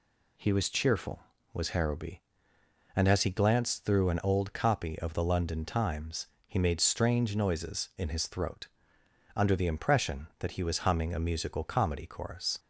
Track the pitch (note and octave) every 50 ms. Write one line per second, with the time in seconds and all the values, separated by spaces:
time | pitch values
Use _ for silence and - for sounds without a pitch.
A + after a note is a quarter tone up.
0 | _ _ _ _ _ _ _ _ - G#2 G2 G2 F#2 - - - - C3+ A2+ F#2+
1 | - - - - - _ _ _ _ _ - E2+ E2 - - F2+ D#2+ D2+ D2+ D2+
2 | D#2 D#2+ E2+ - _ _ _ _ _ _ _ _ _ _ _ _ _ _ - F#2+
3 | F#2+ F#2+ G2+ - - G2+ F2 - G2+ G#2+ A2+ B2 A#2 - - - _ - G2+ G2
4 | F#2 F2+ F2 E2+ - G2 G2 G2 G2+ F#2+ _ - - A2+ G#2+ - - D#2+ D#2+ -
5 | - E2 D#2+ E2+ E2+ F2 F2+ F2 F2 E2 E2 D#2+ D#2+ - - A#2 A2+ F2+ D#2+ D2+
6 | D2+ D#2+ D#2 - - _ _ _ _ _ - G#2 F2+ F2 E2+ E2 - - - -
7 | A#2 A#2+ A#2+ A#2+ A#2+ G#2 G2+ G#2+ G#2 G2 E2+ D#2 E2+ - - - - - _ -
8 | F#2 D2+ D2+ D#2+ - - - F#2+ E2+ - - - - - _ _ _ _ _ _
9 | _ _ _ _ _ _ - - G#2 G2 F#2+ F2+ F#2 E2+ D#2 D2+ - - D3 B2+
10 | - - D2 C#2 D2+ - _ _ - F2 - - F2+ E2 E2 - - F#2 F2+ E2
11 | D#2+ E2 F2 E2 E2 E2+ E2 D#2+ - E2+ - D#2+ D#2+ - - B2+ A2 E2+ D2 -
12 | E2+ - - - E2 - - E2+ - - - - _